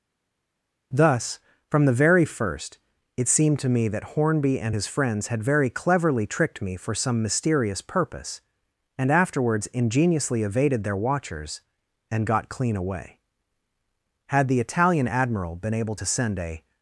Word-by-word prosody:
Thus, 140 -3 +3 0.3
from 150 -1 +4
the 130 - +4
very 160 +5 +6
first, - - -6 0.4
it 125 -1 -2
seemed 150 0 +5
to 130 - -1
me 115 -2 +2
that 105 0 -7
Hornby 150 -3 +1
and 110 0 -4
his 105 -3 -2
friends 115 -8 -2
had 115 -3 -4
very 140 -1 +2
cleverly 165 - +1
tricked 160 +5 -2
me 95 -2 -6
for 110 +4 -7
some 120 -2 0
mysterious 110 - 0
purpose, - - -5 0.6
and 130 +2 0
afterwards 130 - +2
ingeniously 125 +1 +1
evaded 125 +2 0
their 100 -1 -3
watchers 100 - -4 0.5
and 110 -1 -2
got 110 -2 0
clean 120 -5 -3
away. 95 -2 -8 1.1
Had 140 -1 +2
the 130 -2 +2
Italian 155 +3 +2
Admiral 110 -9 -2
been 110 +5 -5
able 110 -1 -3
to 95 - -10
send 105 0 -1
a 80 -2 -9
120 Hz, 150 wpm, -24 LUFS, 105-145 Hz, 1.1 s, very